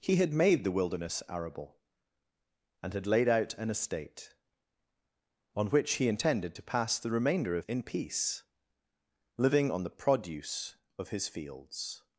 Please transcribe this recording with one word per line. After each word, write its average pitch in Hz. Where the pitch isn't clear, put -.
He 190
had 170
made 160
the 95
wilderness 90
arable, 78
and 95
had 98
laid 113
out 113
an 110
estate, -
on 107
which 143
he 131
intended 107
to -
pass 113
the 113
remainder 117
of 85
in 120
peace, -
living 135
on 92
the 85
produce 95
of 95
his 101
fields. -